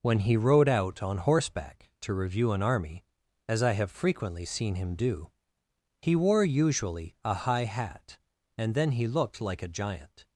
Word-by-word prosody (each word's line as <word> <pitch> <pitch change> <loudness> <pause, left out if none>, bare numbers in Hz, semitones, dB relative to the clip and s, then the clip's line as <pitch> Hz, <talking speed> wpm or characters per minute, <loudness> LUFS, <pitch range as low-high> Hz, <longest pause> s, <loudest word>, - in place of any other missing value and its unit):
When 115 -2 +3
he 115 +4 +3
rode 140 +6 +6
out 105 -8 +1
on 95 +1 -3
horseback 145 - -1
to - - -4
review 100 +5 0
an 100 0 -1
army, 95 -8 -1 0.4
as 115 +1 0
I 120 -1 +4
have 100 -2 -2
frequently 105 - -3
seen 105 +3 -3
him 90 -1 -5
do, 110 -7 -3 0.7
he 165 - +3
wore 200 +5 +5
usually 130 - 0
a 110 -2 -1
high 120 +3 0
hat, 110 - -8 0.4
and 110 0 -2
then 150 +1 +2
he 120 -1 -1
looked 150 +4 -2
like 95 -4 -5
a 90 - -7
giant. 95 +1 -8
110 Hz, 175 wpm, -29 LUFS, 95-125 Hz, 0.7 s, rode